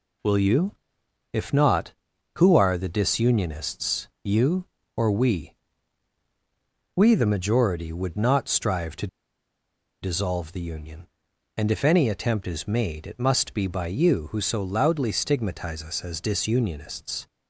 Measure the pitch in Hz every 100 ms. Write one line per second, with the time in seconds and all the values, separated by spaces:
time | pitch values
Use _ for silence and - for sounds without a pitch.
0 | _ _ 107 101 98 127 196 _ _ _
1 | _ _ _ 113 - 139 147 87 - _
2 | _ _ _ - 190 156 95 90 90 104
3 | 95 - 117 117 85 76 - - - -
4 | - _ 101 107 135 185 180 _ _ -
5 | 113 104 127 90 71 _ _ _ _ _
6 | _ _ _ _ _ _ _ _ _ -
7 | 220 202 107 101 90 120 110 85 82 85
8 | 92 87 117 139 - - 113 92 85 -
9 | 101 _ _ _ _ _ _ _ _ _
10 | 95 82 95 90 80 92 85 80 76 80
11 | 87 _ _ _ _ - 107 110 147 175
12 | 127 101 123 110 92 78 - 113 98 76
13 | 90 87 127 135 - - 95 90 87 104
14 | 175 101 76 110 - 110 95 104 147 156
15 | 120 - - 143 107 - 87 78 78 -
16 | 87 87 110 101 - 123 110 73 76 -
17 | - - - _